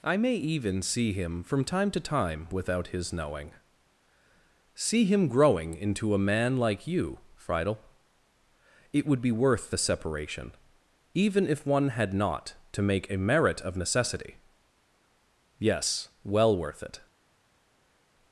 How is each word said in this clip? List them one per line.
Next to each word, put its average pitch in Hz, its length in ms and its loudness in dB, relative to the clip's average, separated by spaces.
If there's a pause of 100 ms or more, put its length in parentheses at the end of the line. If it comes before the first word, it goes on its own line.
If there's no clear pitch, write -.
I 170 140 0
may 240 180 2
even 131 460 0
see 110 320 0
him 87 300 -4
from 139 200 0
time 190 280 0
to - 80 -2
time 85 500 -2
without 90 380 -2
his 90 260 -6
knowing 73 400 -8 (1200)
see 226 320 2
him 196 220 4
growing 117 460 4
into 104 400 0
a 101 60 4
man 113 380 2
like 113 300 0
you, 120 320 -2 (160)
Friedel; 90 440 -2 (1120)
it 147 120 2
would 139 160 2
be 123 100 2
worth 117 400 2
the 90 60 -2
separation, 76 800 -4 (600)
even 196 320 2
if 143 200 -2
one 139 220 2
had 110 240 -2
not 98 420 -2 (180)
to 104 100 -2
make 98 280 0
a 98 60 -2
merit 104 440 2
of 92 160 -6
necessity; - 600 -2 (1200)
yes, 101 500 -2 (140)
well 104 340 4
worth 76 260 -6
it." - 180 -14 (1300)